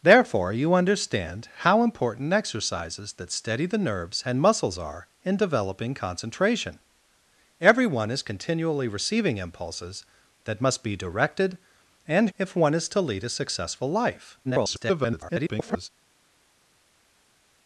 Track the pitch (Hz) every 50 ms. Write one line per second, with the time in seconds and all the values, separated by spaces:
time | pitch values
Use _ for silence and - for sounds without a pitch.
0 | - 160 214 254 240 - - 104 87 90 107 117 143 165 180 180 180 190 208 196
1 | - - - 107 87 78 87 104 - - - - - 170 196 226 233 233 - -
2 | 131 117 107 120 139 160 185 214 214 - - 110 - - 101 82 85 82 - -
3 | 104 104 - - 90 - - - - 113 110 120 165 180 - 214 190 131 104 90
4 | 85 87 - - - 131 123 131 156 208 226 - - 113 87 90 82 76 73 87
5 | - _ _ _ _ 180 196 190 214 180 151 117 101 95 95 - 113 120 139 -
6 | 117 92 90 - - 117 - - 180 208 240 - - 90 - - _ _ _ _
7 | _ _ _ _ _ _ _ _ _ _ _ _ 165 196 233 254 254 220 143 117
8 | 107 107 127 135 - - 104 95 - - 165 165 165 165 151 143 131 117 101 98
9 | - - 214 233 208 175 117 98 92 85 82 - 87 82 82 - 87 90 95 -
10 | - _ _ _ _ _ _ _ _ - 110 104 131 135 - - - 113 101 92
11 | 98 90 82 107 139 151 - - 190 190 185 - _ _ _ _ _ _ _ _
12 | _ - 151 190 233 208 - - 190 185 - 180 165 143 151 165 - - - 208
13 | 185 143 101 95 - 98 - - 139 - - - 87 - - - 127 135 170 214
14 | 247 156 - - - - - _ _ 131 127 139 107 - - - - - 190 151
15 | 131 113 117 80 - 85 165 - 147 - - 110 - - - - - - _ _
16 | _ _ _ _ _ _ _ _ _ _ _ _ _ _ _ _ _ _ _ _
17 | _ _ _ _ _ _ _ _ _ _ _ _ _